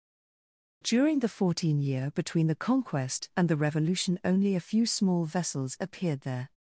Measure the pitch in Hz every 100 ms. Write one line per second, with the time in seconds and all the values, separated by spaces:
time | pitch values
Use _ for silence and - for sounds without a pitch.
0 | _ _ _ _ _ _ _ _ - 226
1 | 294 294 233 - 185 170 165 147 139 131
2 | 135 - 160 170 160 156 - 262 240 143
3 | 131 - - - 170 151 151 156 160 185
4 | - 175 180 185 196 185 - 220 233 -
5 | 190 175 165 180 160 139 131 - - -
6 | 185 139 135 127 131 _